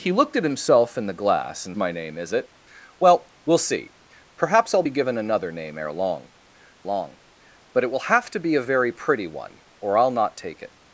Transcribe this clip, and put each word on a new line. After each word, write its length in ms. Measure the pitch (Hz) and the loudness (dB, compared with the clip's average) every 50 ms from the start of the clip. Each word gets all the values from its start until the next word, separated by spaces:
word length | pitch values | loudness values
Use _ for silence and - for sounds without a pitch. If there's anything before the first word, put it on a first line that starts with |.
He 100 | - 185 | -2 0
looked 240 | 180 214 220 - - | 2 2 2 2 2
at 80 | 262 175 | 0 0
himself 540 | 151 139 - - - 139 120 117 117 - | 0 -2 -2 4 6 6 6 6 4 0
in 80 | 127 110 | -6 -6
the 160 | 98 90 85 | -6 -6 -2
glass 460 | 104 101 92 78 62 65 82 - - | 2 2 2 2 0 -6 -10 -10 -12
and 100 | 98 87 | -8 -4
my 160 | 101 95 87 | -4 -4 -2
name, 280 | 87 85 80 80 78 82 | -4 -6 -8 -8 -10 -10
is 120 | 87 82 | -6 -2
it? 220 | 95 127 - _ _ _ _ _ - - - - _ _ | -2 -2 -2 _ _ _ _ _ -20 -20 -20 -20 _ _
Well, 340 | 180 180 175 170 - _ _ _ _ | 6 6 6 6 2 _ _ _ _
we'll 220 | 151 165 160 - | 2 2 2 2
see. 300 | - 123 80 - - _ _ _ _ - - - _ _ | 0 -4 -4 -6 -12 _ _ _ _ -20 -20 -20 _ _
Perhaps 380 | - - 151 190 226 233 - - | -4 -2 4 4 2 2 4 0
I'll 100 | 190 | 0
be 160 | 170 147 127 143 | 0 0 -2 -2
given 180 | 131 131 120 | -2 -2 -2
another 360 | 113 107 107 110 98 92 85 | -4 -2 -2 -2 -2 -2 -4
name 260 | 80 82 80 78 76 78 | -8 -10 -10 -10 -10 -8
ere 140 | 78 76 | -8 -8
long 400 | 76 85 95 95 85 69 60 - _ _ _ _ _ - - - _ _ | -4 -4 -2 -2 -4 -6 -8 -20 _ _ _ _ _ -20 -20 -20 _ _
long. 380 | _ - 101 98 82 67 - _ _ _ _ _ _ - _ _ _ _ _ | _ -6 -4 -4 -6 -8 -14 _ _ _ _ _ _ -20 _ _ _ _ _
But 80 | 127 | -2
it 80 | 123 120 | -2 0
will 240 | 131 127 - - 214 | -4 -6 0 0 0
have 160 | 240 233 - | 0 0 -4
to 100 | - 208 | -10 -6
be 140 | 160 165 156 | -2 0 -2
a 180 | 139 123 120 | 0 0 0
very 200 | 135 127 123 120 | 0 0 0 -2
pretty 340 | 117 - - - 147 110 98 | -4 -4 -2 -2 -2 -2 -2
one, 360 | 82 76 69 55 50 - - _ _ _ _ | -10 -10 -12 -14 -14 -20 -20 _ _ _ _
or 180 | - 101 101 110 | -4 0 2 4
I'll 160 | 123 131 123 | 4 2 2
not 240 | 117 107 - - - | 0 -2 -2 -4 -8
take 240 | - 87 76 - | -12 -12 -12 -14
it." 140 | - - _ _ _ _ | -18 -20 _ _ _ _